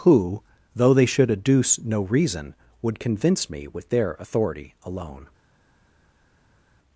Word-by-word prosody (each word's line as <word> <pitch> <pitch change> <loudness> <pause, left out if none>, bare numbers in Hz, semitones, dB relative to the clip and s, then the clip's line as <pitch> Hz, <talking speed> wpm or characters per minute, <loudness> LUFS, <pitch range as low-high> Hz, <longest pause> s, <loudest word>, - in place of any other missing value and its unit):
"Who, 105 - +4 0.3
though 125 +3 +5
they 130 -1 +6
should 125 +1 +2
adduce 125 +5 +3
no 110 -3 -4
reason, 100 - -2 0.3
would 115 -2 -4
convince 125 - -1
me 70 -2 -12
with 85 +5 -14
their 120 -5 -1
authority 80 - -5
alone." 85 -7 -13
110 Hz, 120 wpm, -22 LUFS, 90-125 Hz, 0.3 s, they